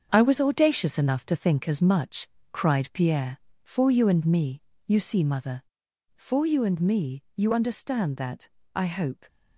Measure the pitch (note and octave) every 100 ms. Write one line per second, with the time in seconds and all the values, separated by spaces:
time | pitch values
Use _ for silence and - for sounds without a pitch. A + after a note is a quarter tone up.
0 | _ G#3 A#3+ C4+ C#4 C#4+ D#4 - D3+ -
1 | C#3+ C3 - E3 F3+ C#3 - C#3+ F3+ F#3+
2 | - - - - _ - E3 C#3 C3+ -
3 | E3+ D3+ B2+ C3 - _ _ - C4 B3
4 | A3 E3+ D#3 E3+ C#3 C3+ _ _ - G#3+
5 | - G#3 D3 C#3 C3 B2+ _ _ _ _
6 | _ _ - C4+ D#4+ D4+ G#3+ E3+ F3 A3
7 | C#3 C3+ _ - G#3+ A#3 A#3 A3+ - B3+
8 | E3+ C3+ B2+ C3 - _ _ - F3+ F3
9 | D3 C3 - _ _